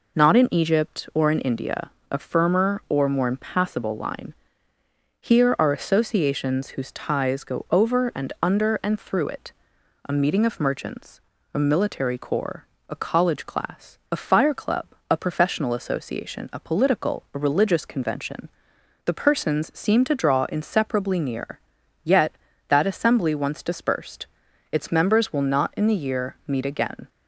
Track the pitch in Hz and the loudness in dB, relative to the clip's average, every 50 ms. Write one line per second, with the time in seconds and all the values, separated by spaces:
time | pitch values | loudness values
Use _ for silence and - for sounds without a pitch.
0 | _ _ _ 156 151 151 180 240 254 - - 170 160 160 160 156 156 _ _ - | _ _ _ 6 6 8 8 6 4 4 2 0 2 2 2 2 2 _ _ -16
1 | - - _ 156 156 151 156 - - 131 117 - - - - - - - _ _ | -16 -4 _ 2 2 4 2 2 0 -2 -2 -2 -2 -4 -4 -6 -6 -10 _ _
2 | _ _ - 143 - _ - 165 170 175 180 185 190 196 202 202 _ _ 151 147 | _ _ -6 -6 -6 _ 0 2 2 4 2 2 2 0 -2 -4 _ _ 0 2
3 | 139 139 139 135 127 123 127 - - - - 180 185 - - 123 117 107 107 110 | 2 2 0 0 0 -2 -2 -4 -8 -4 -2 -2 -2 -2 -4 -4 -4 -4 -4 -4
4 | - - - - - - - _ _ _ _ _ _ _ _ _ _ _ _ _ | -6 -8 -8 -8 -12 -14 -16 _ _ _ _ _ _ _ _ _ _ _ _ _
5 | _ _ _ _ _ - 233 240 247 247 - - 160 147 143 - - - 196 208 | _ _ _ _ _ 4 4 6 6 4 2 2 2 2 0 -2 0 0 2 2
6 | 233 - - 190 156 139 139 - - 135 131 131 135 - - - 131 - _ - | 2 0 0 0 0 0 -2 -2 -2 -2 -2 -2 -4 -4 -8 -8 -8 -8 _ -12
7 | - - 151 139 135 131 131 135 - - 127 123 - _ - 185 220 226 247 247 | -4 -2 -2 0 0 0 -2 -2 -4 -6 -8 -8 -2 _ 2 2 2 2 2 0
8 | 254 240 - - 139 135 - _ - 180 196 208 214 220 220 - - 202 214 - | 0 -2 -4 -6 -6 -6 -4 _ 0 0 2 2 0 0 -2 -2 -2 -2 -4 -4
9 | - - - 185 147 - - - _ - _ _ _ _ _ _ _ _ _ _ | -4 -4 -2 -2 -2 -2 -4 -10 _ -20 _ _ _ _ _ _ _ _ _ _
10 | _ - 143 143 139 147 175 202 226 233 - - 151 139 135 - - - - - | _ -2 0 0 2 2 2 2 2 0 0 0 -2 -2 -2 -2 -8 -10 -10 -12
11 | - - - _ _ _ _ _ _ _ - 143 147 143 147 175 208 202 - - | -16 -18 -20 _ _ _ _ _ _ _ -2 0 2 2 2 2 2 -2 -2 -4
12 | 139 123 123 123 - - 127 113 - - - 165 _ _ _ _ _ - 151 _ | -4 -4 -4 -6 -4 -4 -4 -4 -4 -6 -10 -12 _ _ _ _ _ -14 -10 _
13 | - - - 170 180 180 156 - - - - - - - 165 - - - - _ | -6 0 2 2 2 2 0 -2 -8 -6 -6 -6 -6 -6 -12 -18 -20 -20 -20 _
14 | _ _ - - - - 185 202 262 302 269 - - - - - - _ - _ | _ _ -8 -8 0 2 4 4 4 2 0 -2 -4 -4 -4 -4 -4 _ -20 _
15 | _ _ 165 - - 180 - - 180 190 - - 143 123 120 123 - - 120 117 | _ _ -2 -2 -2 -6 0 0 0 0 0 -4 -2 -2 -2 -4 -4 -4 -6 -6
16 | - - - - - - - - - - - - _ - 160 190 254 277 240 - | -4 -6 -8 -8 -8 -8 -10 -10 -10 -10 -12 -14 _ -4 0 2 2 2 0 0
17 | - - - - _ _ - 139 147 143 143 180 214 202 180 156 - - - 135 | -2 -4 -4 -4 _ _ -6 -2 -2 0 2 2 4 4 2 0 0 -4 -6 -4
18 | 120 117 107 - - - - - - - _ _ _ _ _ _ _ _ _ _ | -2 -2 -4 -6 -8 -10 -12 -12 -14 -18 _ _ _ _ _ _ _ _ _ _
19 | _ - 170 - - 285 294 - - 160 147 151 160 - _ - - - 208 233 | _ -4 -4 2 2 2 2 2 0 -2 0 0 -2 -4 _ -6 0 2 4 4
20 | 254 - 302 247 - 151 135 131 131 - - 156 147 - - 220 220 _ - 208 | 4 2 0 0 2 2 2 2 0 -2 -4 -6 -6 0 0 0 0 _ -2 -2
21 | 190 196 185 175 156 131 113 107 - - - _ _ _ _ _ _ _ _ _ | -2 0 -2 -2 -2 -2 -4 -6 -8 -10 -14 _ _ _ _ _ _ _ _ _
22 | _ 156 185 180 151 - _ _ _ _ _ _ _ _ 147 143 160 196 185 - | _ 4 4 4 4 2 _ _ _ _ _ _ _ _ 2 2 2 2 -4 0
23 | - 233 247 226 180 160 151 143 143 139 151 - - - 180 - - - 98 - | 2 2 2 4 2 0 0 0 -2 -2 -4 -4 -4 -6 -6 -2 -2 -2 -2 -2
24 | - - - _ - _ _ _ _ _ _ _ _ _ - 151 - - 165 165 | -4 -16 -16 _ -18 _ _ _ _ _ _ _ _ _ -4 -4 -2 0 0 0
25 | 170 196 214 226 220 - - 143 139 135 139 139 160 - _ - 208 220 220 180 | 2 4 2 2 0 0 -2 -2 -2 0 0 0 0 -2 _ -2 0 0 0 0
26 | 147 135 131 127 127 131 - _ _ - 139 135 123 139 147 - 120 - - - | -2 -4 -4 -4 -4 -6 -10 _ _ -4 -4 -2 -2 -4 -4 -4 -4 -4 -6 -12
27 | - _ _ _ _ | -16 _ _ _ _